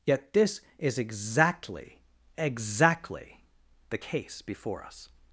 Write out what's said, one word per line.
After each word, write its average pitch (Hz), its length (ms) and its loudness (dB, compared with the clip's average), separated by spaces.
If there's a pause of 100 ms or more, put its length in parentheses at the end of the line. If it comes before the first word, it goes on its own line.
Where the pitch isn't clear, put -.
Yet - 280 0
this 208 280 2 (180)
is 131 180 0
exactly 110 1040 -2 (360)
exactly 117 1040 0 (460)
the - 100 -4
case - 440 -6
before 101 420 -8
us. - 260 -20 (240)